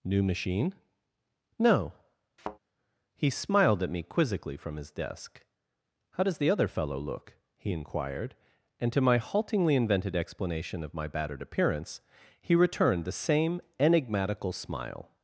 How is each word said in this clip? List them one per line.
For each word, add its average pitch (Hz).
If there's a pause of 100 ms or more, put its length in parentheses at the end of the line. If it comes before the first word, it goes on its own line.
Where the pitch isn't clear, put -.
"New 98
machine?" 95 (840)
"No." 156 (1200)
He -
smiled 139
at 85
me 85
quizzically 98
from 76
his 73
desk. - (680)
"How 185
does 190
the 143
other 185
fellow 71
look?" 71 (220)
he 104
inquired, 76 (460)
and 120
to 139
my 123
haltingly 180
invented 101
explanation 85
of 76
my 78
battered 73
appearance, - (400)
he -
returned 165
the 87
same 160 (200)
enigmatical 107
smile. 55 (140)